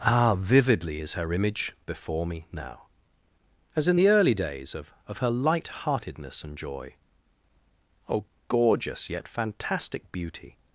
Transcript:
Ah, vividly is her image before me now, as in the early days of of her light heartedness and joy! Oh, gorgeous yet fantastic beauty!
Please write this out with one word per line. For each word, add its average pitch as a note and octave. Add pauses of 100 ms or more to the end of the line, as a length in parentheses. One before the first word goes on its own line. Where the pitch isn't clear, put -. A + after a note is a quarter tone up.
Ah, A#2+
vividly F#2+
is D#2
her E2+
image G#2 (120)
before E2
me E2
now, C2 (920)
as D#3
in F3
the F#3
early G3
days C#2+
of D2+ (160)
of G#2
her B2
light D3
heartedness D2
and D2
joy! C2+ (1080)
Oh, G#2 (240)
gorgeous A#2
yet E2+
fantastic -
beauty! E2+ (160)